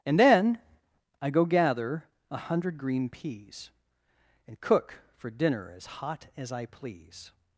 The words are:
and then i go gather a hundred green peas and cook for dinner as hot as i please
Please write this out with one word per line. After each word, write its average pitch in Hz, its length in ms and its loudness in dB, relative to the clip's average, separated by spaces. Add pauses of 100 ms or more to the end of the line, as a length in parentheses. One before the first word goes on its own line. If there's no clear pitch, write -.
and 147 140 2
then 226 400 6 (600)
i 143 80 -2
go 160 160 4
gather 151 600 0 (240)
a 135 80 -8
hundred 170 400 -4
green 131 320 -2
peas - 600 -14 (760)
and - 140 -18
cook - 400 2 (160)
for 120 140 -10
dinner 113 440 -2
as 92 100 -18
hot - 420 -12 (100)
as 127 160 -10
i 120 120 -8
please 92 680 -16 (260)